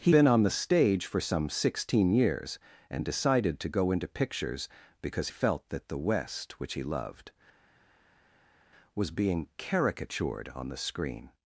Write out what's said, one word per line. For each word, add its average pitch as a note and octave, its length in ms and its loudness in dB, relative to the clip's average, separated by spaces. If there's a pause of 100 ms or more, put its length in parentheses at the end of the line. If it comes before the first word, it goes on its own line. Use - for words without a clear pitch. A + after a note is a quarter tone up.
He E3+ 140 6
been D3+ 160 8
on A#2+ 160 6
the G2+ 80 4
stage A2+ 560 2
for - 140 -2
some D#2 300 -2
sixteen - 600 2
years, F#2 480 2 (320)
and C#2 160 -4
decided G2+ 540 0
to E2+ 100 -6
go F#2 220 0
into E2 160 -2
pictures - 600 -6 (340)
because - 280 -4
felt - 400 -2
that - 200 -8
the D2 100 -6
West, F2 600 -4
which C2+ 140 -8
he C2+ 100 -6
loved, C2 480 -8 (1600)
was F#2+ 180 -2
being F2+ 360 0 (100)
caricatured E2+ 920 -4
on B1+ 180 -10
the C2+ 80 -8
screen. C2 560 -8 (180)